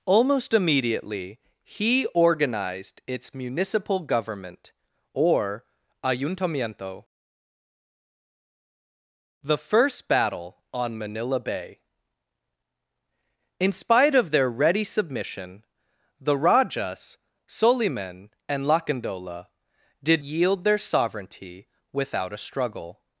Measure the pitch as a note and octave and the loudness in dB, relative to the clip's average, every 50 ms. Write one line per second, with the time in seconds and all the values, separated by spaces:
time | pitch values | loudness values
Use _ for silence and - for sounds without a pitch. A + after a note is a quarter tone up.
0 | _ - F#3+ G#3+ B3+ C4+ C#4+ C4+ - - A3+ G#3+ F#3 E3 D3 C#3 A#2+ A#2 A2 - | _ 4 4 4 6 4 2 0 0 0 0 2 4 4 2 2 2 2 -2 -2
1 | - G#2 G#2+ G2 F2+ F#2 A2 _ _ _ _ _ _ _ - - G#3 A3+ B3 C4 | -4 -6 -8 -6 -8 -10 -12 _ _ _ _ _ _ _ -6 -2 0 0 2 0
2 | C4 - - E3+ E3+ E3+ E3 D3+ D3 B2+ A#2 G#2 G2 F#2 F#2 F#2+ F#2+ - _ - | 0 0 2 4 4 4 4 2 0 0 0 -4 -4 -4 -6 -8 -10 -12 _ -16
3 | _ - B2+ B2+ - - - C3 B2+ B2 B2+ D#3 F#3+ - - G#3 - - G3 F#3 | _ -10 -8 -8 -8 -10 -8 -8 -8 -6 -2 -2 -2 0 0 -2 0 0 -2 -2
4 | E3 C3 C3 A#2 G#2+ - G#2 G2 F#2 F2+ F2 _ - - _ _ _ _ _ _ | 0 0 0 0 0 -2 -8 -8 -10 -14 -14 _ -20 -20 _ _ _ _ _ _
5 | _ _ _ C3 D3+ F3 D#3+ B2 G#2 G2 G#2 A#2 _ _ _ _ _ _ _ _ | _ _ _ 2 2 4 4 2 2 -2 -4 -8 _ _ _ _ _ _ _ _
6 | - C3 B2+ B2+ C3+ D#3 F#3 - F#3+ F3 D#3+ C#3 A#2 A2 G#2 - G2 F#2+ F#2+ G2 | -2 -2 0 0 -2 -4 -2 -2 -2 -2 -2 -2 -4 -4 -6 -8 -10 -10 -10 -12
7 | - _ _ _ _ _ _ _ _ _ _ _ _ _ _ _ _ _ _ _ | -16 _ _ _ _ _ _ _ _ _ _ _ _ _ _ _ _ _ _ _
8 | _ _ _ _ _ _ _ _ _ _ _ _ _ _ _ _ _ _ _ _ | _ _ _ _ _ _ _ _ _ _ _ _ _ _ _ _ _ _ _ _
9 | _ _ _ _ _ _ _ _ - C#3 D3+ C#3+ - - - A3 C4 C#4+ - - | _ _ _ _ _ _ _ _ -2 -2 -2 -2 0 2 4 4 4 4 0 -6
10 | - _ C#3+ B2+ A2+ G#2+ G2+ F2+ E2+ F2+ _ _ _ _ - B2 B2 A#2 A2+ A2 | -2 _ 2 2 2 0 -2 -6 -10 -12 _ _ _ _ -6 -4 -4 -4 -4 -6
11 | G#2+ G#2+ G#2+ A2 A#2+ B2+ C3+ B2+ A2 A#2 G#2 F#2 F2 F#2 G2 _ _ _ _ _ | -8 -6 -6 -6 -4 -2 -2 -2 -2 -4 -6 -6 -8 -10 -16 _ _ _ _ _
12 | _ _ _ _ _ _ _ _ _ _ _ _ _ _ _ _ _ _ _ _ | _ _ _ _ _ _ _ _ _ _ _ _ _ _ _ _ _ _ _ _
13 | _ _ _ _ _ _ _ _ _ _ _ _ F#3 G3 F#3+ - - - A#3 A#3+ | _ _ _ _ _ _ _ _ _ _ _ _ -2 -2 -2 -4 0 4 4 6
14 | C#4 D4+ C4 C4 G#3 D#3 C#3+ C#3+ C3 B2+ A#2 A#2 C#3+ D#3+ F#3 G#3+ G#3+ - - A3 | 6 6 4 2 2 4 2 2 2 2 2 2 2 4 4 2 -2 0 -2 -2
15 | F#3+ D#3 C3+ A2+ G2+ - - G2+ F#2 F#2 F#2 G#2 _ _ _ _ _ _ _ _ | -2 -2 -4 -6 -6 -6 -8 -10 -10 -10 -12 -18 _ _ _ _ _ _ _ _
16 | _ _ _ _ C3+ C#3+ C#3+ C#3 C#3+ E3+ G#3 C4 B3+ E3+ - A#2 G2+ F#2 F#2+ - | _ _ _ _ 0 0 0 4 4 4 6 4 4 2 -2 -4 -4 -4 -6 -8
17 | - - - _ _ _ _ _ _ _ - - A3 A#3 C4 B3+ A#3 F#3 C3+ G#2+ | -12 -14 -16 _ _ _ _ _ _ _ -2 2 4 4 4 4 2 0 0 -2
18 | F#2+ F#2 F2+ F2+ G2 A2 _ _ _ - C#3+ C#3 C#3 C#3+ D#3 E3 - - C#3 B2+ | -6 -8 -10 -14 -18 -20 _ _ _ -4 -4 -2 2 2 2 2 2 -2 -4 -2
19 | A2 A2 G2 F#2 F#2 F2+ F2 F2 F2+ _ _ _ _ _ _ _ _ _ _ _ | -4 -6 -6 -6 -8 -8 -10 -10 -12 _ _ _ _ _ _ _ _ _ _ _
20 | C3+ D3+ E3 D#3 C#3+ C#3 D3+ E3 F3 F#3 G3 F#3 F3 G#3 G#3+ G#3 - - - C#3+ | 2 2 2 2 2 -6 -2 0 2 2 0 0 2 0 0 0 0 0 2 2
21 | B2 A2 - G#2+ F#2+ - - - G2 F2+ F2 F#2 G#2+ _ _ _ _ _ - C#3 | 2 0 -2 -8 -10 -12 -14 -14 -12 -14 -14 -16 -18 _ _ _ _ _ -4 -4
22 | C3+ - - G2 F#2 F#2 G2+ G#2+ - - - C#3 B2+ A#2 G#2 G2 E2+ E2+ F2+ _ | -4 -2 -4 -4 -4 -4 -6 -10 -10 -8 -4 -2 -2 -2 -4 -8 -12 -12 -14 _
23 | _ _ _ _ | _ _ _ _